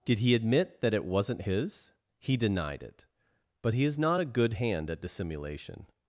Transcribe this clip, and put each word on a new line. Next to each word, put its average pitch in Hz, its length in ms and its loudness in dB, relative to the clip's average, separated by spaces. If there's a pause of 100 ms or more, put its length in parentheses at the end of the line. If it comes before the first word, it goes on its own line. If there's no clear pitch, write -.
"Did 117 140 2
he 120 160 6
admit 120 460 2
that 113 120 2
it 107 120 0
wasn't 98 380 0
his?" 104 520 -4 (260)
"He 131 180 0
denied 87 460 0
it. - 240 -18 (540)
But 113 120 0
he 131 120 2
is 147 140 0
not 165 220 2
a 180 60 0
good 117 300 2
hand 90 380 -2
at 80 100 -6
dissimulation. 80 840 -8 (220)